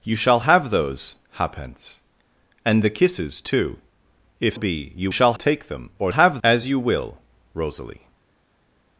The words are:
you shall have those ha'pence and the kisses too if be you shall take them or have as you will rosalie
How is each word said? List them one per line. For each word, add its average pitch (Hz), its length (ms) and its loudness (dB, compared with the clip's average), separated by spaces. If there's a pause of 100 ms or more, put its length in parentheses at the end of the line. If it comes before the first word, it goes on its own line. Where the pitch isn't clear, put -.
you 110 120 -2
shall 120 260 4
have 147 320 2
those 73 460 -2 (140)
ha'pence - 680 -8 (640)
and 110 180 4
the 107 60 2
kisses 101 520 -2
too 95 380 -2 (600)
if 117 180 -2
be 82 400 -4
you 92 160 -4
shall 120 260 2
take 147 320 -2
them - 320 -12
or 95 140 0
have 151 340 2
as 117 240 2
you 135 100 0
will 82 440 -2 (320)
rosalie 76 540 -8 (920)